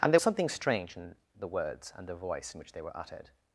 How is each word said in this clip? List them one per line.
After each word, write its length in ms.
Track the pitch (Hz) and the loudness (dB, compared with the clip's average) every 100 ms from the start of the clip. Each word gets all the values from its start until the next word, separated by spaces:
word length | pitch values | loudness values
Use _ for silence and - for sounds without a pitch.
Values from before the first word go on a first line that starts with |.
And 100 | 147 | 8
there 100 | 165 | 8
something 280 | 220 190 170 | 6 4 0
strange 460 | - 143 110 87 | 2 2 2 -2
in 200 | 92 87 85 _ - | -10 -14 -16 _ -10
the 120 | 92 | -4
words 440 | 92 76 60 - - | -2 -2 -4 -12 -12
and 100 | 90 | -10
the 80 | |
voice 400 | 87 92 73 - | -6 -4 -4 -6
in 40 | - | -12
which 140 | 71 | -12
they 80 | 87 | -12
were 140 | 78 | -10
uttered. 360 | - 87 - - _ _ | -10 -12 -12 -16 _ _